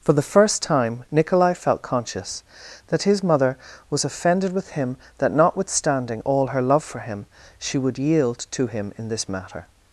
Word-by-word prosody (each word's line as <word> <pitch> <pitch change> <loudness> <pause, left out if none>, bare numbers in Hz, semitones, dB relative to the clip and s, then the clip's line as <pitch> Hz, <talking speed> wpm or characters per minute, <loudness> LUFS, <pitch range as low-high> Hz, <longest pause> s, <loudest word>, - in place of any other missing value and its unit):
For 160 - +4
the 150 -1 +2
first 205 +5 +5
time, 125 -5 0
Nikolai 180 +4 +4
felt 175 - -1
conscious 125 -3 -5 0.4
that 165 -2 -1
his 200 0 +2
mother 135 -7 +3 0.3
was 145 -1 +1
offended 175 +7 0
with 190 0 -5
him; 130 -4 -4 0.2
that, - - +2
notwithstanding 145 -8 +1
all 135 -1 +1
her 130 -1 -2
love 140 +4 +3
for - - -11
him, 105 -3 -10 0.3
she - - -3
would 130 -2 -2
yield 140 -4 +1
to 130 -3 -1
him 105 -3 -7
in 110 0 -9
this 110 -1 -3
matter. 95 -1 -10
140 Hz, 175 wpm, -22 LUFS, 120-165 Hz, 0.4 s, first